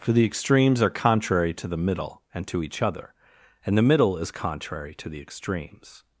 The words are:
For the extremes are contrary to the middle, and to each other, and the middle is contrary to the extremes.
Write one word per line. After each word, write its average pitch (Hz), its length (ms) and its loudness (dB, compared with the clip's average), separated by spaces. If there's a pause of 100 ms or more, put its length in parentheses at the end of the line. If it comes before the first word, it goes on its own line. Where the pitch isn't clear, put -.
For 120 120 0
the 117 120 6
extremes 135 560 2
are 104 80 4
contrary 92 640 2
to - 140 -10
the 87 100 -4
middle, 85 460 -4 (100)
and 90 140 -8
to 85 160 -4
each - 180 -8
other, 78 320 -4 (500)
and 104 140 2
the 110 60 6
middle 123 340 4
is 80 140 -6
contrary 78 640 -8
to - 140 -12
the 76 120 -10
extremes. - 840 -10 (160)